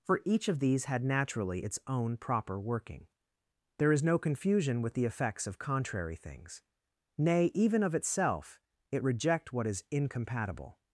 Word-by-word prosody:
For 190 -1 +2
each 220 +5 +2
of 190 -8 +1
these 135 -1 +2
had 125 -3 -1
naturally 115 -9 -1
its 105 - -4
own 120 -3 -1
proper 105 -4 -2
working; 115 +2 -6 0.7
there 150 0 +6
is 150 -1 +4
no 165 +1 +4
confusion 145 - +1
with 115 0 -4
the 125 -1 +1
effects 105 -5 -2
of 100 - -8
contrary 125 - -3
things 70 -8 -15 0.6
nay, 170 +2 +4
even 220 +2 +4
of 185 -4 +1
itself 160 - 0 0.3
it 135 -2 -1
reject 135 +4 +1
what 120 -2 -1
is 100 -3 -3
incompatible. 120 - -4
130 Hz, 160 wpm, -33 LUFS, 110-155 Hz, 0.7 s, there